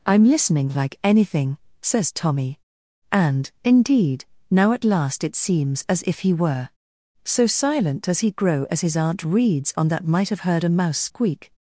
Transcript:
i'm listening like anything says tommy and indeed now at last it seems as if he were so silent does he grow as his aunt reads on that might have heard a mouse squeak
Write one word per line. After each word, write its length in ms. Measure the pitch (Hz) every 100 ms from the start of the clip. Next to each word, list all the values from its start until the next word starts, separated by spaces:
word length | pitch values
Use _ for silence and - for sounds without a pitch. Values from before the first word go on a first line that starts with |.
i'm 220 | - 208 220
listening 460 | 302 - 151 135
like 240 | 139 139 -
anything 540 | 202 220 202 156 135 143 - _
says 300 | - 240 170
tommy 480 | - 165 139 131 139 _ _ _ _ _
and 400 | 202 160 135 135 _
indeed 640 | 240 254 226 269 160 131 - - _
now 220 | 185 202
at 120 | 240
last 400 | 220 190 139 -
it 120 | 156
seems 500 | - - 170 139 135 -
as 140 | 180
if 160 | - -
he 140 | 190
were 360 | 165 170 131 127 _ _ _ _ _
so 220 | - -
silent 580 | 233 - 277 302 165 135
does 180 | - 175
he 100 | 220
grow 340 | - 190 147 139
as 100 | 170
his 160 | 170 160
aunt 260 | 160 -
reads 500 | 156 202 247 147 135 -
on 120 | 160
that 180 | 160 165
might 220 | 170 196
have 120 | 202
heard 220 | 180 165
a 60 | 170
mouse 280 | 175 175 143
squeak 540 | - - 226 139 - _ _